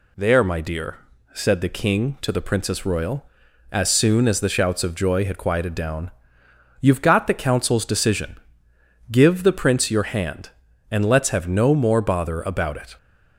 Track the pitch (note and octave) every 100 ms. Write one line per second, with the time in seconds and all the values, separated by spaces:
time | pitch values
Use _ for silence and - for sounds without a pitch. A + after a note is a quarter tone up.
0 | _ - G2+ B2+ G2 E2+ D#2+ D#2+ D#2 -
1 | _ _ _ - - F#2+ F2+ - G#2 G2
2 | B2+ C3+ - G#2 - G2 F#2 F#2 G2 E2+
3 | E2 C#3 - _ _ _ - - F#2 -
4 | A2 A2 B2 G2 G2 - F2+ F2+ F2+ E2+
5 | F#2+ F#2 G2 F#2 F#2+ E2+ E2+ E2 D#2+ D#2
6 | F2+ - _ _ _ _ _ _ C3 C3
7 | E3+ F#3+ G#3+ - C3+ B2 - A#2 - G#2+
8 | A2+ G2+ C#2+ - _ _ _ _ _ _
9 | - A#2 D3+ F3+ F#3+ F#3 C#3 B2 - G#2+
10 | G2+ A2 E2 D#2 - _ _ _ _ G#2+
11 | G#2 C3 - G2+ E2+ F#2 B2 D3+ A2+ A2+
12 | G2+ F2+ E2 E2 G2 F2+ E2+ D#2 - -
13 | _ _ _